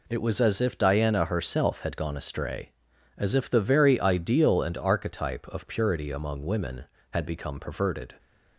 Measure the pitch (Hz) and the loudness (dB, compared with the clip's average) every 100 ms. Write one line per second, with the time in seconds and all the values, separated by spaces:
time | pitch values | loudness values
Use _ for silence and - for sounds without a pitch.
0 | _ 117 113 107 117 98 127 - 98 104 | _ -2 0 4 2 4 -2 2 4 4
1 | 113 104 85 87 - 156 107 - 78 - | 4 2 0 0 -2 0 0 0 -8 -4
2 | 76 71 - - 64 60 - _ _ _ | -4 -4 -6 -4 -4 -6 -10 _ _ _
3 | _ - 98 131 - 120 104 143 143 131 | _ -4 0 0 2 0 2 4 6 4
4 | 95 92 87 135 143 90 73 85 87 104 | 2 2 2 2 4 4 0 -2 0 0
5 | - - 71 64 - 95 - - 110 82 | -2 -4 -6 -6 -8 -10 -6 -2 0 0
6 | 73 71 73 71 76 107 71 64 - _ | -2 -4 -4 -4 -2 -2 -4 -8 -14 _
7 | _ 87 80 85 73 71 - 80 98 78 | _ -4 -4 -6 -6 -8 -10 -2 -2 -2
8 | 62 - _ _ _ | -10 -16 _ _ _